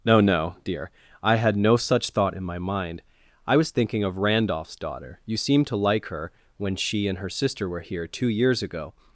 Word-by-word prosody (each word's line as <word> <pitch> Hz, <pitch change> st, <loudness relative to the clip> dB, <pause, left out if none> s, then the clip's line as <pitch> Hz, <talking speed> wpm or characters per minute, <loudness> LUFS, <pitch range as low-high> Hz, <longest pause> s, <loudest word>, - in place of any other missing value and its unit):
No, 110 Hz, -1 st, +8 dB
no, 90 Hz, -5 st, +3 dB
dear. -, -, -6 dB, 0.3 s
I 110 Hz, +3 st, +5 dB
had 110 Hz, -2 st, +3 dB
no 110 Hz, +3 st, +5 dB
such 120 Hz, +1 st, +1 dB
thought 100 Hz, -3 st, +1 dB
in 95 Hz, -, -8 dB
my 90 Hz, -1 st, -6 dB
mind. 90 Hz, -2 st, -5 dB, 0.4 s
I 130 Hz, -, +4 dB
was 155 Hz, +1 st, +5 dB
thinking 110 Hz, -5 st, 0 dB
of 95 Hz, -1 st, -3 dB
Randolph's 105 Hz, -5 st, +1 dB
daughter. -, -, -10 dB
You 110 Hz, 0 st, -3 dB
seemed 140 Hz, +5 st, +3 dB
to 125 Hz, -, -4 dB
like 100 Hz, +1 st, +1 dB
her -, -, -8 dB, 0.3 s
when 95 Hz, -1 st, -3 dB
she 105 Hz, +2 st, -1 dB
and 95 Hz, -2 st, -2 dB
her 95 Hz, -1 st, -6 dB
sister 125 Hz, +1 st, -2 dB
were 85 Hz, -1 st, -6 dB
here 85 Hz, 0 st, -7 dB
two 125 Hz, -, -3 dB
years 120 Hz, +2 st, +2 dB
ago." -, -, -8 dB
105 Hz, 210 wpm, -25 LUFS, 95-115 Hz, 0.4 s, No